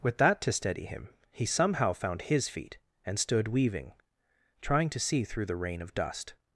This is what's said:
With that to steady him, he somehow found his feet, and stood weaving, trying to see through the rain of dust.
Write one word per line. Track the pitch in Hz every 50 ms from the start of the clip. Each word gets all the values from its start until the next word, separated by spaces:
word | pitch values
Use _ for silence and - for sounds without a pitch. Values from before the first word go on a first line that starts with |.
With | - 123 -
that | - 135 170 208 -
to | - 127
steady | 107 - - 101 85 - 80
him, | - - - - - - _ _ _
he | _ - 123
somehow | - - - 170 196 190 147 127 95 90
found | - - 95 87 85 -
his | - 151 139 - -
feet, | - 80 64 - - - _ _ _ _ _
and | 90 98 -
stood | - - 123 110 110
weaving, | 110 117 135 131 117 98 80 64 - - _ _ _ _ _ _ _ _ _ _ _ _ _
trying | - - 143 151 165 156
to | - 120
see | - - 160 135 107
through | - - 113 104
the | 95 90
rain | 87 87 87 87 85
of | 85 85 _
dust. | - 87 71 - - - - - _ _ _ _